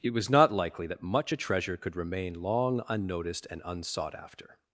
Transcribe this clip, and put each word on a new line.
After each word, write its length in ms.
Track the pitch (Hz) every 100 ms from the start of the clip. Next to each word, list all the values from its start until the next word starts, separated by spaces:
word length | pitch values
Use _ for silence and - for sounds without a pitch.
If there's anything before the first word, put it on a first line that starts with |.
It 120 | 120
was 180 | 117 107
not 200 | 143 156
likely 360 | 101 85 - 85
that 160 | 87
much 280 | 87 120 151
a 60 | 156
treasure 400 | - 95 92 87
could 180 | 95
remain 460 | 87 85 92 92 85
long 420 | 92 113 127 123 -
unnoticed 580 | 110 95 87 85 85 -
and 100 | 82 85
unsought 480 | 87 82 - 78
after. 460 | 67 80 - - - _